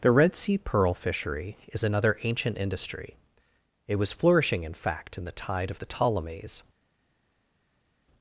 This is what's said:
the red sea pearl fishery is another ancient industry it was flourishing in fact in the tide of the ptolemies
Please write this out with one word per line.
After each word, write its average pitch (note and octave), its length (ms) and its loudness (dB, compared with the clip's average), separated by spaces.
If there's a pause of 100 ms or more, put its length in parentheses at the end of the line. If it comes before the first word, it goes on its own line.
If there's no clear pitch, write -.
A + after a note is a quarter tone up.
the B2+ 100 6
red D3 240 6
sea G3 220 2
pearl F#2 380 2
fishery E2+ 640 -6 (160)
is - 100 -2
another G#2 400 2
ancient A#2 340 -4
industry - 560 -6 (760)
it G#2 100 -2
was G2+ 160 0
flourishing E3 500 2
in D#2+ 100 -10
fact - 420 -8
in F2+ 100 -8
the E2+ 60 -8
tide F#2 380 -4
of - 100 -8
the - 80 -12
ptolemies G2 800 -2 (1600)